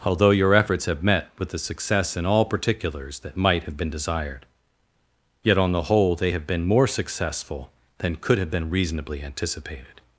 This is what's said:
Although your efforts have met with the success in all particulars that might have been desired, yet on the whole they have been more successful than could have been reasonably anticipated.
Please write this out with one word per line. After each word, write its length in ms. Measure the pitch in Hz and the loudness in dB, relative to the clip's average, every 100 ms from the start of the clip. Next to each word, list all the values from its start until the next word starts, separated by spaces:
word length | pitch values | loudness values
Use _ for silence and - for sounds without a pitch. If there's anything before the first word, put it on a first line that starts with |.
Although 280 | 101 90 104 | 0 6 6
your 240 | 101 95 | 6 6
efforts 300 | 101 101 92 | 6 4 -2
have 180 | - 80 | -2 0
met 260 | 98 92 - - | 2 2 -2 -10
with 120 | 92 | -8
the 100 | 85 | -6
success 580 | - 98 - 101 90 90 | -8 -10 -2 0 0 -4
in 80 | |
all 200 | 87 107 | 2 2
particulars 720 | 110 104 - 110 82 73 67 - | 2 0 -2 -2 -4 -8 -12 -12
that 180 | - 87 | -10 0
might 280 | 95 87 | 2 2
have 120 | 85 73 | -2 -6
been 120 | 80 | -6
desired, 560 | 76 80 82 73 67 - _ _ _ _ _ _ _ _ _ | -4 -4 -4 -6 -10 -20 _ _ _ _ _ _ _ _ _
yet 140 | 110 95 | 2 4
on 140 | 92 | 4
the 120 | 90 | 2
whole 320 | 80 107 95 | 2 4 4
they 160 | 85 90 | 2 0
have 160 | 90 78 | -2 -4
been 180 | 87 | -2
more 240 | 87 113 131 | 2 2 2
successful 840 | - 87 - 82 - - 71 65 _ _ _ | 0 -6 -6 -6 -6 -10 -12 -12 _ _ _
than 180 | 90 80 | -4 -4
could 220 | - 113 | 2 2
have 120 | 90 | 2
been 200 | 87 80 | -4 -2
reasonably 520 | 92 87 80 73 73 | -2 -2 -4 -6 -8
anticipated. 760 | 71 - - - - 71 65 - _ | -8 -8 -8 -8 -12 -14 -16 -20 _